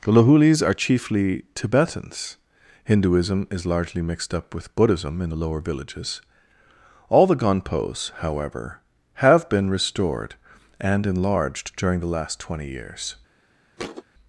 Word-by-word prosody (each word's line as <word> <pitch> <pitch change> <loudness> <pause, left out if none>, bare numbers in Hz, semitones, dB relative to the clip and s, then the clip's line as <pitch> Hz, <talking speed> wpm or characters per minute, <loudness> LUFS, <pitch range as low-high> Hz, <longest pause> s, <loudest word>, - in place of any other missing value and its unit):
The 105 - 0
Lahulis 150 +6 +7
are - - +3
chiefly 105 -7 0
Tibetans, - - -1 0.5
Hinduism 95 -1 +2
is 90 -3 -6
largely 85 0 -2
mixed 85 0 -5
up - - -6
with - - -11
Buddhism 80 +5 +1
in 90 - -4
the 80 - -6
lower 80 -1 -4
villages. - - -7 0.9
All 190 - +8
the 180 - +4
gonpos, 100 - -2
however, 75 -2 -7 0.3
have 165 +5 +6
been 100 -2 +1
restored 95 -1 -2 0.4
and 100 +1 0
enlarged 100 +1 -2
during 90 -2 -1
the 85 - -6
last 80 -3 -4
twenty 75 -4 -9
years. 65 -1 -9
95 Hz, 125 wpm, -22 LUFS, 85-105 Hz, 0.9 s, All